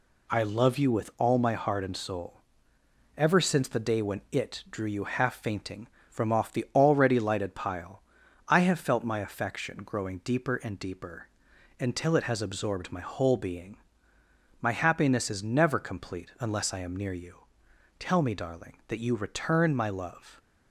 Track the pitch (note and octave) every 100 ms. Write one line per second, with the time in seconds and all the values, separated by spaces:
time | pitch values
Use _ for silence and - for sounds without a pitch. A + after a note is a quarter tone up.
0 | _ _ _ A#2 G#2+ G#2+ B2+ B2 C#3 A2
1 | - _ B2 B2+ A#2+ G#2+ - G2+ F#2+ F#2
2 | - F#2 F2 - _ _ _ _ _ _
3 | _ - D#3 F#3 - C#3+ C3 A#2+ A2 A2+
4 | G2+ G2 _ C#3 - - - - A2 G2+
5 | F#2+ - B2+ - - G#2 - G2+ A#2 _
6 | _ - A2+ A2+ - - - C#3+ C#3+ C#3+
7 | C3 B2 G#2+ G#2+ F#2+ - G2+ F2+ F2+ F#2+
8 | _ _ _ _ - E3 F3+ F3 - A#2+
9 | A#2 G#2+ F#2+ - G#2 - - - G2+ G#2+
10 | F#2+ F#2 - B2 B2+ B2 A#2 G2 F#2+ F#2
11 | F2+ E2 - _ _ _ _ - B2+ B2
12 | D#3+ D#3+ - A2+ G2+ G2 A2 F#2+ F2+ F#2
13 | - - C3 A#2+ G2 F2 F#2 A2 _ _
14 | _ _ _ _ _ _ A#2 A2 E3 D#3+
15 | C#3+ B2 - G2+ G#2+ B2+ E3 B2+ - F2+
16 | - F2+ F2 - A2+ G#2 - F#2+ F2+ F#2
17 | G2 F2+ F2 - _ _ _ _ _ _
18 | - F#3 C3+ G#2 E2+ E2+ - - - A2+
19 | A#2 A2+ G#2 - - E3 E3 C3 G#2+ F#2+
20 | F2 - - - _ _ _